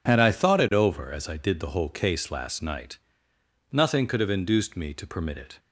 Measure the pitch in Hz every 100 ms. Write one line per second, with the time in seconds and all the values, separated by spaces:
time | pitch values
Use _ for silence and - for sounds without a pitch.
0 | - 120 113 101 185 196 123 101 107 80
1 | 65 73 - 80 101 82 76 90 78 -
2 | 101 82 - 69 62 - 80 69 - -
3 | _ _ _ _ _ _ _ 139 156 143
4 | 123 117 101 101 92 110 101 90 78 73
5 | - 92 80 71 67 - _